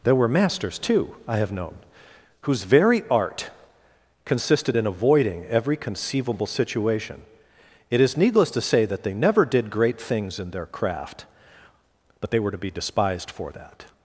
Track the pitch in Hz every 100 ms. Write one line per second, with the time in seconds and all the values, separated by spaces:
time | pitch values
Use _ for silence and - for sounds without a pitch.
0 | 120 131 117 151 196 - 92 - - 220
1 | - - - 110 104 98 85 82 - -
2 | - - _ _ - 127 95 135 214 233
3 | - 117 92 - - - - _ _ _
4 | _ _ - 123 - 151 - 117 110 90
5 | 120 151 110 85 87 117 120 151 - 101
6 | - 135 123 101 104 - 120 117 107 110
7 | - - - _ _ _ _ _ _ 120
8 | 131 147 220 220 170 120 - 123 107 98
9 | 101 98 170 214 143 127 107 104 117 120
10 | - 113 98 98 90 95 82 - 101 80
11 | 69 - - _ - - - _ _ _
12 | _ _ 107 113 101 95 95 85 - -
13 | 98 90 - - 78 80 78 - - _